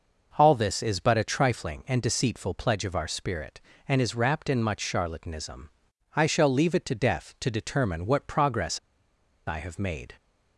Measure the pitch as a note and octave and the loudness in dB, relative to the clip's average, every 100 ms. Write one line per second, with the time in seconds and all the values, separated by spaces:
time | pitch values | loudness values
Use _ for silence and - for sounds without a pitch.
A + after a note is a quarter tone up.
0 | _ _ _ - D3+ B2+ G#2 - A#2 F#2 | _ _ _ 6 6 8 2 0 -2 0
1 | B2+ A2 - - C3+ - E2+ C#2+ - B2+ | 2 2 0 2 2 0 -6 -8 -2 -2
2 | A2+ - B2 - G2+ F2 - G2+ G2+ E2+ | 0 0 -2 -2 -6 -2 -2 -2 -2 -4
3 | D#2 - - E2+ C#2 - - - - C3+ | -4 -6 -6 -6 -8 -16 -20 -20 -2 0
4 | A#2+ A#2 A#2+ D3+ - B2+ A2 G2+ - G#2+ | 0 0 0 0 0 0 0 -2 -2 -2
5 | F2 E2 E2+ D#2 - B1+ C#2+ _ _ _ | -2 -6 -8 -10 -10 -14 -18 _ _ _
6 | _ - D#3 - D3 B2+ E3+ E3+ - A#2+ | _ 0 2 4 4 4 2 0 -2 0
7 | A#2+ E2 - - B2+ G#2+ - D3 A#2 E2 | 0 0 -6 -6 -4 -4 -4 0 0 -2
8 | F#2+ C#3 - - C#3+ A2+ E2 - _ _ | 0 -2 0 0 0 0 -4 -6 _ _
9 | _ _ _ _ - D#2+ F2+ E2+ G2 D2+ | _ _ _ _ -8 -8 -8 -6 -4 -4
10 | A#1+ - _ _ _ | -10 -20 _ _ _